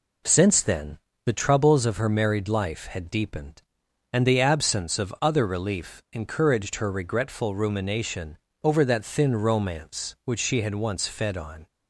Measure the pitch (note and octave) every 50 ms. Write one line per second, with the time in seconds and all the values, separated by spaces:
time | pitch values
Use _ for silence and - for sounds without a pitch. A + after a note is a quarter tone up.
0 | _ _ _ _ _ - - D3+ F3 G#3 - - - - F#2 D2 D2+ D2+ D2+ -
1 | _ _ _ _ _ A#2+ A2+ - - - C#3+ C#3 C#3 D3+ D#3 C#3 A2+ A#2 G#2 -
2 | A2+ G#2+ G#2+ G#2+ A2 G#2+ G#2+ G#2 F#2+ G2 G#2+ A2 G2+ E2+ D#2 - - - - F#2+
3 | F2 E2+ - G#2+ G#2+ - - D#2 D2 C#2+ - - _ _ _ _ _ _ _ _
4 | _ _ - B2 B2+ B2+ B2+ B2+ B2+ C#3 D#3 D3+ - - - G#2 F2 - - -
5 | G2+ F#2+ - _ D3+ D#3 D#3 D3+ A#2+ F#2 F#2 F2+ F2+ G#2 G2+ F2+ D#2+ - - -
6 | _ _ - A#2+ G#2+ - - - D#3+ D3+ C3 G#2+ G2 G2+ - - A2 G2+ F#2+ G2
7 | F2+ F2 - A2+ C#3 C#3+ - - B2 G#2+ G2 G2 G#2+ G#2+ G#2 G2 F#2+ G2 G#2 A#2
8 | A2 - - G2 E2 D#2 D2+ _ _ _ _ _ - D#3 D3+ D#3+ D3 B2 A#2+ A2
9 | - - - - D3 C#3 A#2+ G#2+ G#2 A2+ A2+ G#2+ G2+ F#2 E2+ D#2 D2+ - - -
10 | - - - _ _ - A#2+ - - - C3 A#2+ G#2 A2 G2+ G#2 A2 A2 G2 F2
11 | - - - - A2 G#2 F#2+ F2+ D#2 D2+ D#2 E2 E2 _ _ _ _